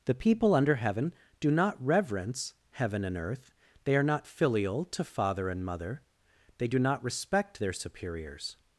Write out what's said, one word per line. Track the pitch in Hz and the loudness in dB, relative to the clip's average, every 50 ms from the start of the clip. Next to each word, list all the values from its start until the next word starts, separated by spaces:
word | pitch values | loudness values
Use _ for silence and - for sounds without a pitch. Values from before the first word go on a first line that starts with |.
| _ | _
The | - 123 | -2 -2
people | - - 220 226 226 233 214 190 | 2 4 2 4 4 4 4 6
under | 135 139 143 151 | 6 4 4 2
heaven | 117 113 110 98 110 135 170 - _ _ _ _ _ | 2 0 -2 0 0 -2 -4 -4 _ _ _ _ _
do | - 147 | 0 2
not | 147 160 180 208 - - | 4 4 2 0 -2 -4
reverence | 127 131 160 202 196 135 101 95 90 107 127 - - - - _ _ _ | 0 2 2 2 2 0 -4 -4 -4 -4 -6 -6 -8 -10 -12 _ _ _
Heaven | _ - 127 104 104 104 101 | _ -4 -2 -2 0 -2 -2
and | 92 90 | -2 -4
Earth, | 87 82 87 123 127 - - _ _ _ _ _ - _ | -4 -4 -4 -6 -6 -10 -20 _ _ _ _ _ -8 _
they | 139 135 | 2 2
are | 143 143 | 2 4
not | 151 151 147 - | 2 0 -2 -4
filial | - - - 165 139 113 107 98 95 98 135 175 | -12 -2 0 2 2 4 2 0 0 -2 -2 -4
to | - - - 165 | -6 -4 -6 -6
father | - - - 104 98 95 95 95 92 | -4 -2 0 0 0 0 -2 -2 -4
and | 90 92 90 | -2 -4 -4
mother, | 92 87 85 85 90 131 156 _ _ _ _ _ _ _ _ _ _ _ | -6 -6 -6 -6 -8 -8 -8 _ _ _ _ _ _ _ _ _ _ _
they | - 120 | -6 -4
do | 117 120 131 | 0 2 2
not | 127 131 143 127 123 | 2 2 0 -2 -4
respect | 123 - - - _ - 202 202 - - - | -6 -6 -6 -4 _ 0 0 0 -2 -6 -4
their | 107 95 87 | -4 -4 -4
superiors. | - - - - - - 90 82 82 78 73 71 73 - - - _ _ _ _ | -4 -10 -12 -12 -10 -8 -8 -8 -8 -10 -10 -12 -12 -12 -14 -14 _ _ _ _